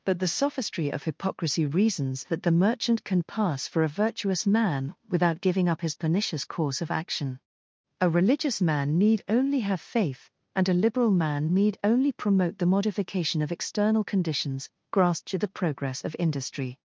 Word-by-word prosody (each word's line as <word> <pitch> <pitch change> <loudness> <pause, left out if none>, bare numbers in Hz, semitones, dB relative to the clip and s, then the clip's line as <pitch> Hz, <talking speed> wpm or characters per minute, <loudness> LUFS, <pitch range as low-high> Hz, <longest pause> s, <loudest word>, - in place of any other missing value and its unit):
But 185 -2 0
the 185 - 0
sophistry 225 - -1
of 145 - -5
hypocrisy 160 -1 -2
reasons 145 -6 0
that 165 -3 -4
the 175 - +3
merchant 225 +6 +2
can 185 -3 +1
pass 170 -8 -2
for 160 - +1
a - - +2
virtuous 200 +2 -1
man 185 -8 +1
without 175 -1 +1
giving 185 -1 +2
up 165 0 -1
his 160 -4 -2
pernicious 165 -2 -1
course 145 -4 -3
of 170 - -4
action; 140 -5 -3 0.6
a 180 - +4
religious 235 - +2
man 150 -2 +1
need 215 +2 +4
only 265 +5 +2
have 200 -5 -1
faith 155 - -3 0.2
and 190 -1 +2
a 185 - +3
liberal 225 +5 +3
man 155 -3 +1
need 205 +2 +3
only 250 +7 +3
promote 195 -6 +1
the 180 - -1
modification 190 -4 0
of 150 - -2
external 215 +5 +1
conditions 155 -8 -2 0.2
grasp 175 -4 +2
to 190 - -2
the 210 - -1
progress 145 -8 -4
of 155 - -5
industry. 135 -5 -3
180 Hz, 170 wpm, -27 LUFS, 155-205 Hz, 0.6 s, a